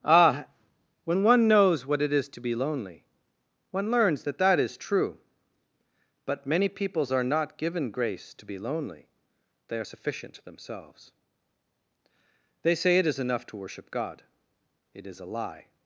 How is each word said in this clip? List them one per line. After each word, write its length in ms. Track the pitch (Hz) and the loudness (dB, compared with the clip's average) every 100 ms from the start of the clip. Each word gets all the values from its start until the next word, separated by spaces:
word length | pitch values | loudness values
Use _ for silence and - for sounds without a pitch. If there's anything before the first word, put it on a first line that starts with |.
Ah, 420 | 151 170 165 131 - _ _ _ _ _ | 6 6 6 4 -8 _ _ _ _ _
when 180 | - 180 | -2 2
one 240 | 202 247 220 | 4 6 6
knows 380 | 214 196 156 | 6 6 2
what 160 | 131 147 | -2 -2
it 100 | 147 | 2
is 160 | 143 127 | 0 -2
to 120 | - | -8
be 140 | 120 | -4
lonely, 500 | 117 143 147 95 82 _ _ _ _ _ _ _ | -2 -2 -4 -8 -14 _ _ _ _ _ _ _
one 200 | 185 208 | -6 0
learns 320 | 240 208 147 | 2 2 2
that 140 | 147 135 | -4 0
that 220 | 190 170 | 2 4
is 180 | 120 - | 0 -4
true; 420 | - 202 120 80 _ _ _ _ _ _ _ _ _ _ | -2 0 0 -6 _ _ _ _ _ _ _ _ _ _
but 200 | - 139 | -6 -6
many 220 | 139 165 196 | -2 0 0
peoples 420 | 196 196 170 131 | -2 -4 -2 0
are 120 | 131 | 0
not 340 | 123 151 147 - | 0 -2 -2 -6
given 340 | 165 175 127 | -6 -4 -6
grace 420 | 127 117 92 - | -4 -4 -4 -14
to 120 | - | -20
be 120 | 104 95 | -12 -8
lonely 500 | 110 160 123 76 _ _ _ _ _ _ _ | -6 -4 -6 -10 _ _ _ _ _ _ _
they 80 | 117 | -8
are 60 | |
sufficient 520 | 107 - - 139 - | -8 -8 -8 -8 -16
to 120 | - | -18
themselves. 680 | - 82 - 107 76 _ - _ _ _ _ _ _ _ _ _ _ _ _ _ _ _ | -20 -18 -14 -14 -14 _ -20 _ _ _ _ _ _ _ _ _ _ _ _ _ _ _
They 120 | 165 | -2
say 240 | 165 185 180 | 0 2 2
it 60 | |
is 140 | 165 139 | 2 -2
enough 260 | 123 120 - | -2 -4 -6
to 100 | 104 | -12
worship 340 | 95 - - | -12 -14 -10
God; 320 | 123 104 76 _ _ _ _ _ _ _ | -8 -8 -10 _ _ _ _ _ _ _
it 100 | - | -18
is 140 | 95 92 | -16 -14
a 60 | |
lie. 420 | 90 113 104 80 - _ | -10 -8 -8 -10 -20 _